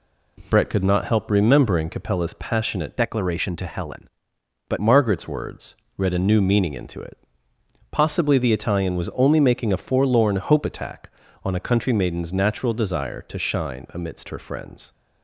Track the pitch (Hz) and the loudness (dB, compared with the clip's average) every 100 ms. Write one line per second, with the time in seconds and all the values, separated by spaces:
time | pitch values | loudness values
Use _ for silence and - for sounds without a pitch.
0 | _ _ _ - - 107 - 104 98 101 | _ _ _ -20 0 2 2 0 2 0
1 | - 110 - 101 107 143 117 85 80 92 | 2 -2 2 2 6 4 4 0 -2 -6
2 | - 95 85 - - 113 - 98 78 - | -4 -2 -2 -6 -4 -2 -2 -4 -4 -4
3 | 117 110 90 87 - 87 90 - 80 - | -4 -2 -2 -2 -4 -6 -6 -6 -8 -10
4 | - _ _ _ _ _ _ - 107 135 | -18 _ _ _ _ _ _ 0 4 4
5 | 120 87 - 67 53 50 - _ _ - | 4 -2 -2 -8 -8 -12 -20 _ _ -2
6 | 95 87 95 107 95 101 87 65 57 - | 0 2 4 4 4 2 2 -4 -10 -12
7 | 50 - _ _ _ _ _ _ _ - | -12 -16 _ _ _ _ _ _ _ -2
8 | 156 - 147 135 120 107 - 101 95 90 | 0 0 2 2 4 0 2 0 0 -2
9 | 92 - 135 160 135 120 110 92 - 131 | -2 2 2 4 4 2 0 -2 0 0
10 | 135 123 107 98 - 151 98 - 57 - | 2 2 2 0 2 2 2 -6 -10 -10
11 | - _ _ _ 98 90 - 120 - 110 | -20 _ _ _ -4 -4 0 0 2 0
12 | 90 85 82 95 101 - 123 113 101 85 | 0 -2 -2 0 0 0 -4 -2 -2 -2
13 | 65 52 - 95 - 95 78 64 - 87 | -4 -8 -10 -8 -4 -4 -4 -8 -10 -8
14 | 82 - - 69 - 65 50 - - _ | -8 -8 -12 -12 -8 -10 -10 -16 -20 _
15 | _ _ | _ _